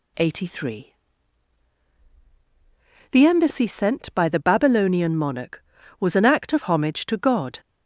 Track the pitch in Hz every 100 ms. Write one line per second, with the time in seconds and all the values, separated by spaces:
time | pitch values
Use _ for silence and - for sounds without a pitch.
0 | _ - 165 - 180 - 135 107 - _
1 | _ _ _ _ _ _ _ _ _ _
2 | _ _ _ _ _ _ _ _ _ _
3 | _ 262 302 349 320 - 226 - 202 262
4 | - - 165 160 180 202 285 233 196 180
5 | 170 160 147 123 123 - _ _ - _
6 | 185 190 226 294 - 311 - 165 151 -
7 | - 214 269 233 131 - _ _